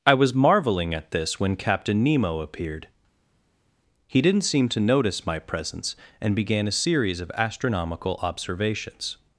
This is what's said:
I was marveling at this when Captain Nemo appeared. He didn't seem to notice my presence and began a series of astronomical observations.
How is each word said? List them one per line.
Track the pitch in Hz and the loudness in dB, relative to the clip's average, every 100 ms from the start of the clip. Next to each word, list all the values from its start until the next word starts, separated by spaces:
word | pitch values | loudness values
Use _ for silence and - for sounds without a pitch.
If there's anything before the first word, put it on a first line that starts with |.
I | - | 6
was | 135 135 | 6 4
marveling | 131 143 202 135 92 85 | 6 4 4 2 0 0
at | 82 - | -2 -2
this | 85 80 - | -4 -2 -2
when | 95 | 0
Captain | 95 - 95 - 104 | 0 0 0 0 2
Nemo | 131 151 92 80 | 2 2 0 -2
appeared. | 76 - 82 78 - _ _ _ _ _ _ _ _ _ _ _ _ | -6 -8 -8 -8 -14 _ _ _ _ _ _ _ _ _ _ _ _
He | 131 | 2
didn't | 160 196 | 4 2
seem | - 147 123 | 2 2 2
to | 117 | 2
notice | 104 135 110 - - | 2 2 0 -4 -6
my | 80 | -6
presence | - 85 78 85 - - - _ | -6 -6 -6 -8 -10 -10 -20 _
and | 107 101 | -2 0
began | 101 107 104 | 0 0 0
a | - | -2
series | 170 160 104 87 | 0 0 0 -4
of | 87 - | -6 -4
astronomical | 113 - 127 98 82 85 95 90 | -4 -2 -2 -2 -2 -4 -4 -4
observations. | 87 82 - 90 107 104 - _ - - _ | -6 -6 -8 -4 -2 -4 -8 _ -12 -12 _